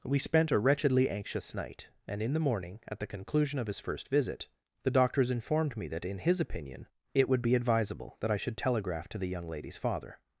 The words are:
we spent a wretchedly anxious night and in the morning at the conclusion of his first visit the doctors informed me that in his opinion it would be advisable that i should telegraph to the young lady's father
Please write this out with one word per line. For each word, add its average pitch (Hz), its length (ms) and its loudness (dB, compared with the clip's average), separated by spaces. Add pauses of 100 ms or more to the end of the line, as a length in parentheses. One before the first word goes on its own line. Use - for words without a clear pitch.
we 139 140 0
spent 160 340 4
a 123 60 6
wretchedly 131 520 4
anxious 101 440 -4
night - 360 -8 (180)
and 104 140 -4
in 117 120 0
the 160 60 0
morning 104 480 0
at - 120 -8
the 107 80 -4
conclusion 139 520 0
of 113 80 -2
his 104 120 -4
first - 300 -4
visit 127 380 0 (360)
the 131 60 2
doctors 127 400 2
informed 135 480 -2
me 92 120 -6
that 80 160 -4
in 95 140 -4
his 180 200 2
opinion 78 480 -4 (260)
it 135 160 4
would 127 120 4
be 117 120 4
advisable 113 640 0
that 110 120 0
i 104 60 2
should 107 200 -4
telegraph 95 520 -2
to - 80 -8
the 92 100 -2
young 87 200 -4
lady's 80 300 -8
father 82 420 -4 (220)